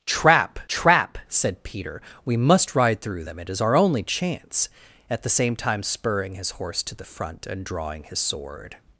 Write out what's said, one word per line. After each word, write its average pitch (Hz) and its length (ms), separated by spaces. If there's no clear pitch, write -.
"Trap 151 520
trap!" - 480
said - 340
Peter. 85 400
"We 120 120
must 147 380
ride 120 260
through 87 260
them, 80 160
it 87 100
is 95 100
our 113 160
only 160 280
chance," - 680
at 117 140
the 120 120
same 120 220
time 107 260
spurring 98 520
his 95 160
horse - 320
to - 120
the - 80
front 85 420
and 95 200
drawing 78 380
his - 160
sword. - 580